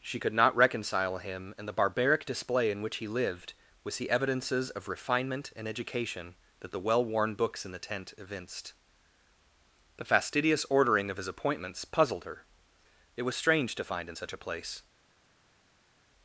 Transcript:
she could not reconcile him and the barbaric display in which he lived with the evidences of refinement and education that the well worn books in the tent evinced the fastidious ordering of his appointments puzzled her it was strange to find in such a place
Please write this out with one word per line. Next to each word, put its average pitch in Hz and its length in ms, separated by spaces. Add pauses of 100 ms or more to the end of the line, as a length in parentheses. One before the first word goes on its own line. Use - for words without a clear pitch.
she - 160
could 107 140
not 113 220
reconcile 104 640
him 92 400
and 104 80
the 107 60
barbaric 123 520
display 123 460
in 101 100
which 110 160
he 113 100
lived 104 460 (300)
with - 140
the 123 120
evidences 131 640
of - 160
refinement 131 680
and 110 120
education 110 680 (260)
that 90 100
the 98 80
well 113 260
worn 110 300
books 113 300
in 95 60
the 90 80
tent 95 380
evinced 95 560 (1200)
the - 80
fastidious 147 600
ordering 113 460
of 95 60
his 95 100
appointments 95 580
puzzled 123 400
her - 220 (680)
it 131 60
was 123 140
strange 160 400
to 104 80
find 87 260
in 82 80
such 87 160
a - 60
place - 460 (1400)